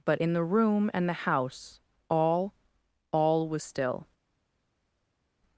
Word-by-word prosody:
But 155 Hz, 0 st, +1 dB
in 165 Hz, +1 st, 0 dB
the 170 Hz, 0 st, +1 dB
room 210 Hz, +2 st, +3 dB
and 175 Hz, -1 st, 0 dB
the 170 Hz, -, -5 dB
house 130 Hz, -1 st, -2 dB, 0.3 s
all 165 Hz, +5 st, +2 dB, 0.6 s
all 160 Hz, +1 st, +3 dB
was 155 Hz, -1 st, -5 dB
still. 130 Hz, -3 st, -4 dB
165 Hz, 120 wpm, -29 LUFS, 155-180 Hz, 0.6 s, room